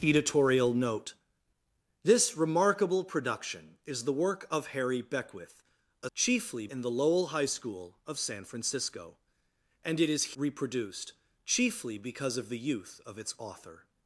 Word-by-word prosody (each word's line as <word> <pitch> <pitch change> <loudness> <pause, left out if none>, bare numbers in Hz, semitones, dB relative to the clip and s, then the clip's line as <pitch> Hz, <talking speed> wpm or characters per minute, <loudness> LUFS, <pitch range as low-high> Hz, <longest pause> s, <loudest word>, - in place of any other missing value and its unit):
EDITORIAL 140 -5 +5
NOTE. 120 -3 -1 0.9
This 225 +8 +6
remarkable 185 +4 +3
production 130 - -5
is 130 -5 -4
the 145 - 0
work 180 +7 -1
of 155 -2 -2
Harry 130 -2 -1
Beckwith, 120 - -8 0.4
a 130 - -6
chiefly 215 - +1
in 125 +2 -8
the 120 - -2
Lowell 160 +9 +3
High 155 -3 0
School 90 -8 -5
of 155 -2 -7
San 110 -11 -3
Francisco, 115 +3 -4 0.7
and 160 0 -2
it 165 -2 +5
is 150 -1 +1
reproduced 130 -7 -4 0.3
chiefly 225 - +1
because 125 +3 -4
of 125 - -6
the 120 -1 -5
youth 120 -8 -5
of - - -15
its - - -5
author. - - -15
140 Hz, 140 wpm, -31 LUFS, 120-160 Hz, 0.9 s, This